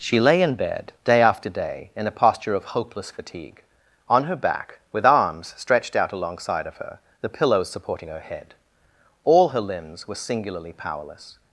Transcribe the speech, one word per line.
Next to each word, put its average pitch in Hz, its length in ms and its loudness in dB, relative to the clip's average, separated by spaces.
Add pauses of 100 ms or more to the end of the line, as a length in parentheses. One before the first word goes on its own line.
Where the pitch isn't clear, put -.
She 117 160 2
lay 151 220 6
in 151 140 2
bed, 87 380 -6 (100)
day 120 180 6
after 110 260 4
day, 80 480 -8
in 107 120 -6
a 107 40 -4
posture 110 440 2
of 95 100 -4
hopeless - 460 -8
fatigue, - 500 -16 (480)
on 123 140 6
her 175 120 -4
back, 87 440 -4 (120)
with 104 140 -4
arms 98 500 4
stretched - 400 -2
out 95 160 0
alongside 87 540 -6
of 82 120 -14
her, - 220 -14 (220)
the - 80 -6
pillows 107 400 0
supporting 85 400 -10
her 78 100 -10
head: - 360 -14 (680)
all 165 240 6
her 127 120 -2
limbs 90 480 -8
were 104 80 -8
singularly 95 560 -6
powerless. 76 680 -12 (160)